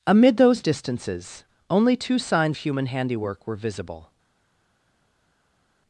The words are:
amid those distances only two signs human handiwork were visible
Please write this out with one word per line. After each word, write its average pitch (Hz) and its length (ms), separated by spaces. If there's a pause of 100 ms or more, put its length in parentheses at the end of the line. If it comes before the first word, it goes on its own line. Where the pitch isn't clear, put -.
amid 220 300
those 247 240
distances 110 800 (280)
only 233 240
two 254 240
signs 160 360
human 135 300
handiwork 120 640
were 113 80
visible 95 580 (1800)